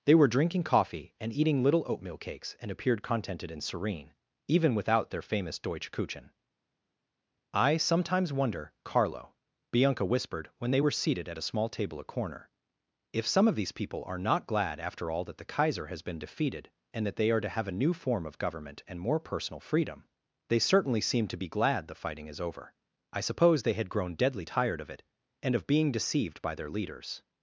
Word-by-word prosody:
They 150 - +10
were 155 -3 +10
drinking 165 +9 +2
coffee 160 - +2
and 110 +1 -4
eating 150 0 +3
little 150 +5 +5
oatmeal - - -5
cakes - - -9
and - - -7
appeared 120 -5 0
contented 95 -8 -3
and 80 -2 -9
serene, 90 -5 -4 0.3
even 160 -2 +5
without 110 +1 +2
their - - -4
famous 95 -7 -3
"Deutsche - - -5
kuchen." - - -6 1.2
"I 150 +4 +5
sometimes 175 0 +2
wonder, 135 -5 -1
Carlo," - - 0 0.4
Bianca 125 -5 +4
whispered, 125 +4 -1
when 120 +1 -2
they 135 +1 +5
were 145 +1 +4
seated 90 0 0
at 85 -1 -7
a 80 - -2
small 110 0 0
table - - -5
a - - -9
corner, - - -6 0.6
"if 115 0 -1
some 195 - +6
of 220 - +2
these 100 - -2
people - - -6
are 90 -1 -6
not - - +2
glad - - 0
after 85 - -5
all 85 +2 -2
that - - -13
the - - -13
Kaiser 75 - +1
has 85 0 -8
been 85 -3 -7
defeated 75 - -4 0.2
and 110 - -2
that 100 - -3
they 110 +1 +3
are 110 - +3
to 105 - -4
have 110 -2 -1
a 95 -1 -5
new 155 +9 +3
form 125 - -1
of 80 -1 -10
government 75 -4 -6
and 90 -3 -10
more 135 - +1
personal 160 - -6
freedom? - - -1 0.4
They 115 0 +4
certainly 130 - +5
seem 115 +1 +2
to 90 0 -6
be 90 - -4
glad 105 - +1
the 80 - -14
fighting 75 -2 -6
is 75 -1 -11
over. 85 -1 -7 0.4
I - - -1
suppose 170 -4 +5
they - - +3
had 110 -4 -3
grown 90 -5 -2
deadly 125 -5 +1
tired - - 0
of - - -10
it - - -12 0.4
and 130 - 0
of 120 - -1
being 150 0 +4
deceived 115 - -1
by - - -3
their 75 - -7
leaders." 105 0 -6
110 Hz, 205 wpm, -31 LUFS, 90-140 Hz, 1.2 s, They